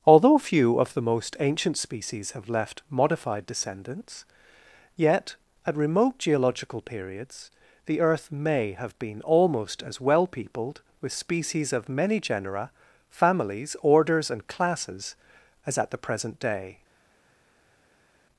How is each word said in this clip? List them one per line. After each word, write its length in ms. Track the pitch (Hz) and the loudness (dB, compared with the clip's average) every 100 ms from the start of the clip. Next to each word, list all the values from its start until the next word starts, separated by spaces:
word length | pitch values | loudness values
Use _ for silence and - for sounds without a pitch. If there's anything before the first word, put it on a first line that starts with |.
| - | 10
Although 320 | 156 240 302 | 10 10 6
few 400 | - 160 120 123 | 4 2 4 4
of 160 | 127 | 0
the 60 | - | -2
most 360 | 117 113 - - | 0 -2 -4 -4
ancient 380 | 143 156 175 147 | -2 0 -2 -4
species 540 | - 117 - 110 101 | -8 -10 -10 -10 -10
have 180 | 123 107 | -12 -4
left 320 | 113 104 - _ | -4 -4 -10 _
modified 560 | 127 147 165 131 104 | 0 0 0 -4 -6
descendants, 800 | 98 - - 95 98 156 - - - _ _ _ _ _ _ | -6 -8 -8 -10 -12 -12 -14 -20 -20 _ _ _ _ _ _
yet, 400 | - 156 185 - - _ _ - | 0 2 2 -2 -18 _ _ -6
at 100 | 151 | -2
remote 420 | 151 170 254 - | 0 2 2 0
geological 640 | 180 143 127 - - 120 | 0 2 2 -2 -10 -12
periods, 720 | - 117 92 95 127 - - _ _ _ - | -10 -12 -10 -12 -14 -18 -20 _ _ _ -6
the 140 | 156 | 2
earth 300 | 165 160 - | 2 2 -4
may 440 | 143 156 143 107 92 | -4 0 0 -2 -6
have 180 | 120 _ | -12 _
been 220 | 113 107 | -10 -8
almost 600 | 131 160 180 127 101 - | 2 4 4 2 -4 -10
as 160 | 127 - | -12 -4
well 260 | 131 156 180 | 2 4 2
peopled 540 | 131 107 123 120 - _ _ | -4 -10 -8 -8 -10 _ _
with 120 | 135 | -10
species 600 | - - 170 147 160 139 | -8 -4 -4 -2 -4 -2
of 160 | 127 107 | -4 -4
many 320 | 135 190 214 | -2 0 -2
genera, 500 | - 104 98 98 123 _ _ _ _ | -2 -4 -4 -6 -8 _ _ _ _
families, 640 | - 175 185 104 101 147 - | 2 2 4 -2 -4 -10 0
orders 480 | 147 151 156 160 147 | 6 6 6 0 0
and 160 | 113 - | -8 -10
classes, 680 | - 175 165 - 95 - - _ _ _ _ - | -4 -2 -2 -8 -12 -14 -16 _ _ _ _ -6
as 100 | 127 | -4
at 140 | 107 | -4
the 80 | 123 | -6
present 400 | - 110 117 - | -6 -6 -6 -6
day. 400 | 120 101 95 - _ _ _ _ _ _ _ _ _ _ _ _ _ _ _ | -6 -4 -8 -18 _ _ _ _ _ _ _ _ _ _ _ _ _ _ _